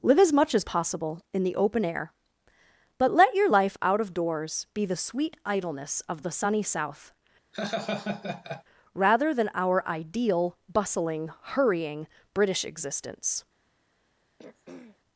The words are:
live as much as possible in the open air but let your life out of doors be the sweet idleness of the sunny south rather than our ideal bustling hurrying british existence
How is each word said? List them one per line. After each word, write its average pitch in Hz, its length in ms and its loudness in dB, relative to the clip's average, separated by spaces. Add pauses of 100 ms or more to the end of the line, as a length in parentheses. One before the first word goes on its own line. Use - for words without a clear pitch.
live 254 140 6
as 349 160 6
much 277 220 4
as 202 100 2
possible 170 600 -4 (100)
in 190 100 0
the 185 140 -2
open 214 260 2
air 165 300 -4 (840)
but 254 160 2
let 392 220 6
your 392 140 4
life 196 340 4
out 196 180 2
of 202 140 -4
doors 160 600 -2
be 208 120 0
the 180 120 -2
sweet 294 480 -4
idleness 175 640 -4
of 165 120 -6
the 165 120 -4
sunny 208 300 0
south 151 500 -6 (1800)
rather 233 400 2
than 233 220 0
our 185 340 0
ideal 175 680 -2 (160)
bustling 165 580 -2 (120)
hurrying 165 680 -2 (260)
british 190 300 2
existence - 800 -8 (1700)